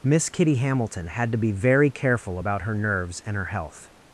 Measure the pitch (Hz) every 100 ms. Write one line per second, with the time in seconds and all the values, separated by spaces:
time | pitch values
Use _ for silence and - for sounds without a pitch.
0 | 131 160 - - 160 131 135 131 110 -
1 | 82 117 117 113 110 95 127 135 147 -
2 | 135 120 - 90 95 101 95 104 107 95
3 | 90 90 - 104 85 98 78 - - -
4 | -